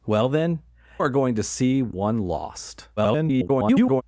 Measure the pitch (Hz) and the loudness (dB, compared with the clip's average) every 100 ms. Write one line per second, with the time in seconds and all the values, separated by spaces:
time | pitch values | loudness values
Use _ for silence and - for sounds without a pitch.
0 | - 107 123 151 165 165 - _ - - | 0 0 2 0 0 -2 -8 _ -20 -4
1 | 151 135 131 110 - - 127 135 120 90 | 0 2 0 0 -4 0 0 2 -2 -2
2 | 104 113 92 80 80 - - - - - | -2 -2 -2 -4 -6 -12 -18 -18 -12 -2
3 | 107 135 160 131 123 135 107 156 240 131 | 0 2 0 0 2 0 4 4 4 2